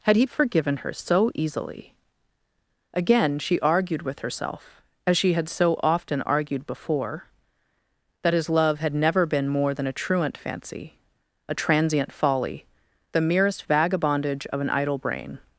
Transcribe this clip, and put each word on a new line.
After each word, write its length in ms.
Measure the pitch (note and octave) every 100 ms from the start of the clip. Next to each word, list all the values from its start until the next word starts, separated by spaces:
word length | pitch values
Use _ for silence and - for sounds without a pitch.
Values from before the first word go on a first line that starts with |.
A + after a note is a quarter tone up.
Had 100 | -
he 100 | G#3+
forgiven 520 | B3+ - C4+ E3 D3 C#3
her 160 | -
so 380 | - - F3 A3+
easily? 580 | - D#3 - - - - _ _ _ _ _ _ _ _ _ _
Again 440 | F3+ F3 A#3 D#3 D3
she 220 | - F3+
argued 420 | D3+ F3 F3+ D3+
with 180 | D3 C#3+
herself, 600 | B2+ - - - - - _ _
as 120 | - F3
she 180 | F#3
had 160 | E3+ D#3+
so 280 | - F3 E3
often 380 | D#3 E3+ - C#3
argued 440 | - D3 D3+ C3+ C#3+
before, 600 | D#3+ - D3 A2+ E3 - _ _ _ _ _ _ _ _ _
that 120 | E3+
his 160 | E3+ D#3
love 300 | D#3+ D#3 D3+
had 140 | D#3
never 320 | D3 D#3 F#3 E3
been 220 | C#3+ C#3
more 260 | C#3+ C#3+
than 120 | C#3 C3+
a 60 |
truant 460 | - - F#3 D3+ -
fancy, 600 | - - - - D#3+ _ _ _ _ _ -
a 60 |
transient 580 | D#3 - D#3 D#3+ D3+ C3+
folly, 540 | - C#3+ C3+ A2 - _ _ _ _ _
the 80 | E3
merest 480 | D#3+ F3+ G3 - -
vagabondage 760 | D3+ F3 F3+ D#3 C#3+ C#3+ C#3 -
of 120 | C#3
an 100 | C#3
idle 280 | C#3 C#3+ C#3
brain. 420 | B2+ C2 B1 - _